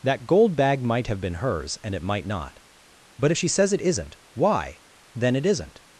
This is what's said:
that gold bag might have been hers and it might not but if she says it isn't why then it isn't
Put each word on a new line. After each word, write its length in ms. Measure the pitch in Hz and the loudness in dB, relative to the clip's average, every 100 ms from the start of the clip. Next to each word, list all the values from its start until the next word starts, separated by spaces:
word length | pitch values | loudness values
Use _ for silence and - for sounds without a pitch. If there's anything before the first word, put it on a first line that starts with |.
that 220 | 131 131 | 0 -2
gold 300 | 117 180 226 | 4 4 6
bag 280 | 147 135 139 | 4 2 2
might 240 | 123 117 117 | 0 0 -2
have 140 | 104 | -4
been 140 | 92 | -4
hers 420 | 85 131 85 71 - | -4 -2 -2 -6 -8
and 100 | 110 | -6
it 80 | 95 | -6
might 240 | 87 101 | -4 -4
not 340 | 87 101 67 - - - - - - - | -4 -6 -6 -14 -20 -20 -20 -20 -20 -2
but 120 | 147 | 0
if 60 | |
she 140 | 165 180 | 2 0
says 240 | - 196 | 2 2
it 80 | 196 | 2
isn't 360 | 185 127 73 - - | 0 -2 -6 -16 -16
why 460 | 110 180 123 67 - - - - | 0 2 2 -4 -12 -20 -20 -16
then 220 | 113 123 131 | -2 0 2
it 100 | 165 | 0
isn't 340 | 185 80 - - | 0 -4 -16 -20